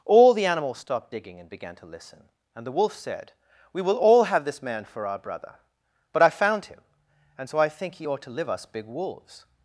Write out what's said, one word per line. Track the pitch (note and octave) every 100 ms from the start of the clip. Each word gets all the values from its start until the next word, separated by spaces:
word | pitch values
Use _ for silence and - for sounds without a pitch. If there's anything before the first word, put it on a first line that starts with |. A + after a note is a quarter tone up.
All | - G#3+ B3
the | A3
animals | F#3+ E3 C#3+ A#2+
stopped | - A#2+ -
digging | A2 G2 F2+
and | E2+
began | G2 F2+ F2
to | F2
listen, | E2 - E2 _ _ _ A2+
and | A#2
the |
wolf | C#3+ G#3
said, | - - F2+ - _ _ _ _
"We | F3
will | F#3 G#3
all | G#3+ A#3+
have | G3 F3+ C#3+
this | -
man | C3 A2 G2+
for | A#2 G2+
our | G2
brother; | G2+ E2+ - - _ _ _ _ _
but | D#3
I | E3
found | - G3+ G#3+ -
him, | - _ _ _ _ _ -
and | C3
so | D3+
I | D3+
think | - F#3 D3
he | D#3
ought | C3+
to | - A#2+
live | D3+
us | F#2 -
big | A2
wolves." | A2 C3 F#3 G#2 _ - _ _